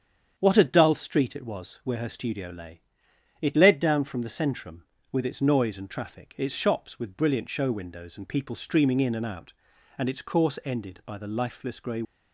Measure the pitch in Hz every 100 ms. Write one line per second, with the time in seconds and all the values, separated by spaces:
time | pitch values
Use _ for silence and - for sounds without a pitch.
0 | _ _ _ _ 190 190 151 180 156 156
1 | - 156 127 - 120 98 90 - 131 117
2 | 117 - 117 101 90 87 82 82 _ _
3 | _ _ _ _ 147 147 190 147 160 147
4 | 139 127 117 - 151 123 - 85 _ _
5 | _ 135 123 - 139 143 117 98 98 -
6 | 117 - - - 139 - 208 156 - -
7 | 113 - 156 131 - - 135 107 90 85
8 | 87 - 95 143 - 117 - 160 139 127
9 | 131 117 113 90 - _ _ _ _ -
10 | 127 131 - 170 160 - 139 123 98 95
11 | - 104 104 110 123 - 127 - 123 113
12 | 113 _ _